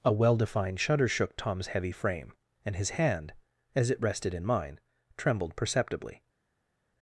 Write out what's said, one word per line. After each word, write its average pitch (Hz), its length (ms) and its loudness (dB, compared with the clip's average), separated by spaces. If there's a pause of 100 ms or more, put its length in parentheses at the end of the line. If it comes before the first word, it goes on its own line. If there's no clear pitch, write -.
A 120 80 4
well 113 240 6
defined 101 440 0
shudder 143 280 2
shook - 280 -2
Tom's 92 320 -4
heavy 92 240 -2
frame, 85 420 -4 (320)
and 98 100 -4
his 95 160 -2
hand, 90 420 0 (420)
as 123 140 4
it - 120 0
rested 101 320 0
in 87 120 -6
mine, 82 340 -2 (360)
trembled 92 400 -2
perceptibly. - 680 -2 (800)